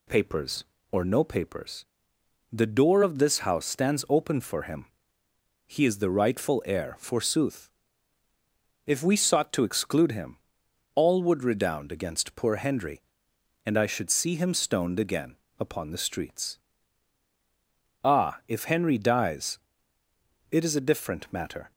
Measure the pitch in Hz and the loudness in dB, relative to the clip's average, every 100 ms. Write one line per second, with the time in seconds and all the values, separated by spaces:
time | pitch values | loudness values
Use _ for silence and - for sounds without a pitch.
0 | _ 110 98 80 69 - - _ _ 95 | _ 0 0 -4 -6 -10 -12 _ _ -2
1 | 90 117 156 98 82 - - - - _ | 2 2 0 -2 -4 -10 -14 -16 -20 _
2 | _ _ _ _ _ 113 113 107 151 196 | _ _ _ _ _ -2 0 4 4 6
3 | 196 143 147 - 101 85 - - 131 147 | 4 4 2 2 0 -2 -2 -2 -2 -2
4 | - 147 - 143 - 78 71 76 - _ | 2 0 2 -4 -4 -6 -6 -10 -12 _
5 | _ _ _ _ _ _ _ - 135 101 | _ _ _ _ _ _ _ 0 0 2
6 | 101 98 107 127 - 135 - 95 71 - | 0 2 2 0 -2 -2 0 -4 -4 -12
7 | - 120 - 165 135 - - _ _ _ | -4 -2 0 0 0 -4 -20 _ _ _
8 | _ _ _ _ _ _ _ _ - 135 | _ _ _ _ _ _ _ _ -2 0
9 | 165 202 - 160 147 - 110 - - 139 | 2 2 4 2 2 0 0 0 0 2
10 | 165 107 69 - _ _ _ _ _ - | 2 0 -8 -14 _ _ _ _ _ 2
11 | 165 185 175 156 123 104 92 78 73 80 | 4 4 2 2 0 0 0 -2 -8 -8
12 | 90 82 - - 117 107 139 135 82 73 | -6 -4 -6 -2 -2 0 -2 -2 -4 -10
13 | _ _ _ _ _ _ - 107 107 - | _ _ _ _ _ _ 0 2 0 -2
14 | 98 - 165 165 180 170 - 101 90 90 | -2 0 0 0 0 0 0 0 0 -2
15 | 104 87 65 - _ _ 107 - 76 85 | -2 -2 -6 -18 _ _ -8 -6 -8 -6
16 | - - 80 - - - _ _ _ _ | -6 -6 -8 -8 -10 -12 _ _ _ _
17 | _ _ _ _ _ _ _ _ _ _ | _ _ _ _ _ _ _ _ _ _
18 | 131 139 80 - - 113 - 165 170 123 | 2 4 2 -4 -6 -6 0 0 2 2
19 | 117 120 98 73 - - _ _ _ _ | 4 4 2 -2 -8 -10 _ _ _ _
20 | _ _ _ _ _ 160 165 147 135 147 | _ _ _ _ _ -2 0 -2 0 -2
21 | - 85 - 95 80 - - | -2 -8 -6 -8 -8 -10 -14